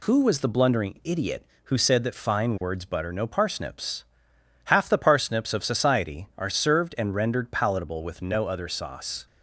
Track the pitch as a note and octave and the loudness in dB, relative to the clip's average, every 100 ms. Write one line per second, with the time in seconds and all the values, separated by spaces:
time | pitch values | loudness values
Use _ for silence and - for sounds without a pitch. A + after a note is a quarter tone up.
0 | - C#4 C4 D3 B2+ A2+ B2+ A#2 G2+ - | 4 4 4 2 0 4 4 4 -2 -6
1 | - E3+ F#2+ B1+ _ _ - C3 - B2 | -6 -2 -2 -4 _ _ -2 0 4 2
2 | A#2+ - - G#2 A#2 G#2+ F2+ F#2 F2+ E2+ | 2 -4 0 2 2 0 -2 -4 -4 -4
3 | E2+ F2+ A#2 - G#3 - D2+ - - - | -4 -4 -4 0 -2 -2 -8 -8 -10 -10
4 | _ _ _ _ _ _ - F#3+ - G#3 | _ _ _ _ _ _ 2 2 4 4
5 | - C#3+ - A2+ - G#2+ - A#2+ D3 B2 | 6 4 2 -4 -2 -4 -2 0 2 2
6 | D#2 D2 - - F#2+ - D3+ D#3+ E3+ - | -2 -8 -14 -8 -4 -2 2 2 0 -4
7 | G#2 G2 A2+ B2 A#2+ - A2+ F#2+ E2 E2 | -2 0 0 0 -2 -2 0 0 -4 -6
8 | E2 E2 F2+ A2 F#2+ F2+ E2+ - D2+ C2 | -6 -8 -4 -2 -2 -6 -6 -8 -8 -10
9 | - - - _ | -10 -12 -14 _